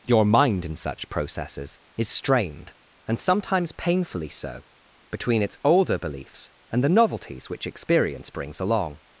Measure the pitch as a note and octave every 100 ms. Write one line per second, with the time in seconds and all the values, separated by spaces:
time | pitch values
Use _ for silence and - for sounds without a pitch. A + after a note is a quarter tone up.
0 | - A#2 G#2 A#2 C#3 F#2+ E2 D#2 - -
1 | - E2 D2+ - D2 - C#2 - _ -
2 | A2+ - - C3 F2+ D2 - - _ _
3 | - A#2 - G3 - F#3 E3+ - F3 F3+
4 | F3 F2 D#2 - C#2 B1 - _ _ _
5 | _ - - A2+ G2+ - C#3+ F3+ D#3+ F2+
6 | D#2+ C#2 C2+ - - _ _ A#2+ C#3 G3
7 | A3+ A2 - - - - - - - E3
8 | F#2 C2+ - - C#2+ D#2 F#2+ A2+ E2 D2
9 | _ _